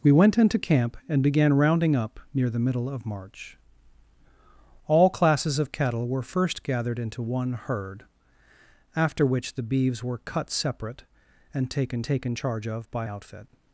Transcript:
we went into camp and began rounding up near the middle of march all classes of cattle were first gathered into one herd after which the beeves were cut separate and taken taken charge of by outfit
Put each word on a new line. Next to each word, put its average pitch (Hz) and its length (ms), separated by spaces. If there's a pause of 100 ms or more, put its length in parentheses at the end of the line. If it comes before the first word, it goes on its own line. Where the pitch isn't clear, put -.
we 147 80
went 190 260
into 226 200
camp 123 400 (100)
and 143 140
began 147 320
rounding 156 420
up 113 240 (140)
near 127 160
the 117 100
middle 123 300
of 127 160
march 98 520 (1300)
all 165 220
classes 156 500
of 147 120
cattle 120 360
were 131 160
first - 400
gathered 120 340
into 117 240
one 127 320
herd 101 500 (920)
after 160 300
which 127 280
the 127 100
beeves 127 400
were 123 140
cut - 320
separate - 540 (500)
and 131 160
taken 127 340
taken 127 340
charge 113 320
of 113 240
by 113 160
outfit 101 400 (280)